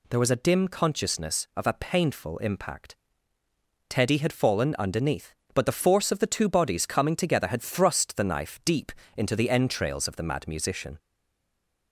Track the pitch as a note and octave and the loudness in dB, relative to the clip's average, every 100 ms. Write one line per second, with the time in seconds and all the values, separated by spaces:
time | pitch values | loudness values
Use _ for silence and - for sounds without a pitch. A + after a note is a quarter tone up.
0 | _ A#2+ B2 B2+ F3 F3+ F#3 - E3 - | _ 0 2 2 4 2 0 0 -2 0
1 | G2 - D#2 - - - A2+ - - F3+ | -4 -4 -4 -4 -6 -2 -2 -2 -2 2
2 | D#3+ - - E2 A2 G2 - C#2 - - | 2 -2 -8 -4 -4 -4 -6 -12 -16 -20
3 | _ _ _ _ _ _ _ _ _ - | _ _ _ _ _ _ _ _ _ 2
4 | B2+ D3 D#3 - B2 G2+ C#3 - G2 A2 | 4 4 0 2 2 4 0 0 -2 0
5 | C#3+ A2 - _ _ - C3 - F3+ G3 | 0 -2 -8 _ _ 0 0 2 4 4
6 | - G3 G#3+ - G#3 F3+ E3 E2+ - - | 2 -2 -2 0 2 2 2 -2 0 0
7 | C#3+ E3 E3 B2+ - A#2 - - F#3+ - | 0 0 0 0 0 -4 -6 2 2 2
8 | - - G2 D2+ D2+ - - D#3+ - - | -2 -2 0 0 -4 -6 -2 -2 -4 -18
9 | - - G#2+ G#2+ A2+ B2 B2+ - D#2+ C#2 | -14 -6 -2 0 2 2 2 0 -4 -2
10 | - - E2 C#2 - D#2 - - - D2 | -6 -4 -4 -4 -6 -4 -4 -6 -10 -14
11 | _ _ _ _ _ _ _ _ _ | _ _ _ _ _ _ _ _ _